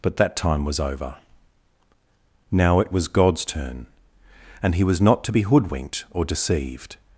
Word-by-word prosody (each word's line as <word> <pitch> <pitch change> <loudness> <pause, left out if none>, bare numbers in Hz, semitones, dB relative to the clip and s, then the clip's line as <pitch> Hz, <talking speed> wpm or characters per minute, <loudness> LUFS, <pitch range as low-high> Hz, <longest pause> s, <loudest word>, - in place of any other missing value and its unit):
But - - -3
that - - +2
time 75 -2 -1
was 75 0 -3
over. 70 -3 -6 1.3
Now 90 -1 +4
it 100 - -1
was 90 -3 -1
God's 95 -3 +2
turn: 65 -5 -8 0.8
and 90 -3 +1
He 95 - +2
was 95 -2 +1
not 110 +4 +4
to - - -4
be 115 - +2
hoodwinked 90 - 0
or - - -3
deceived. 65 -1 -4
85 Hz, 160 wpm, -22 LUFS, 70-95 Hz, 1.3 s, Now